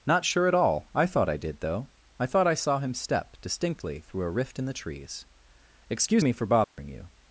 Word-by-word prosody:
"Not 170 +4 +4
sure 180 0 +4
at 180 - +4
all. 180 - +3
I 150 - +5
thought 180 - +1
I 75 - -1
did, 75 0 -8
though. 85 - -4 0.3
I 125 - +1
thought 185 +7 +3
I 165 - +4
saw 140 -2 +1
him 130 -2 -3
step, - - -3
distinctly, 160 - -4
through 95 +4 -7
a 85 - -3
rift 125 +5 -3
in 130 - -3
the 135 - -4
trees. 70 - -10 0.6
Excuse 225 -6 +3
me 130 -4 +4
for 115 -1 -4
bothering 100 -11 +2
you." 65 - -15
125 Hz, 220 wpm, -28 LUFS, -, 0.6 s, I